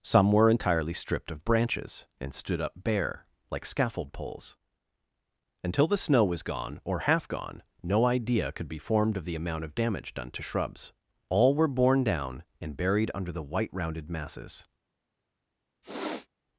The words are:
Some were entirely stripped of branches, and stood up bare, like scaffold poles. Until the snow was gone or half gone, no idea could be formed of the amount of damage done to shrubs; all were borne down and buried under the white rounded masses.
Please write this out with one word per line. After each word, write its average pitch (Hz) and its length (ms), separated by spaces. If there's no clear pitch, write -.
Some 101 280
were 110 180
entirely 85 440
stripped - 380
of 76 140
branches, - 600
and 69 140
stood 82 280
up 78 140
bare, 98 520
like - 140
scaffold 101 480
poles. - 420
Until 113 240
the 190 100
snow 123 280
was 87 160
gone 64 420
or 90 160
half 160 280
gone, 50 360
no 104 220
idea 117 460
could 82 160
be 78 100
formed 107 400
of 80 80
the 85 100
amount 80 300
of 76 100
damage 113 380
done 64 180
to - 100
shrubs; - 520
all 117 260
were 151 140
borne 127 380
down 71 380
and 76 160
buried 101 360
under 85 200
the 80 100
white 82 300
rounded 80 360
masses. 71 600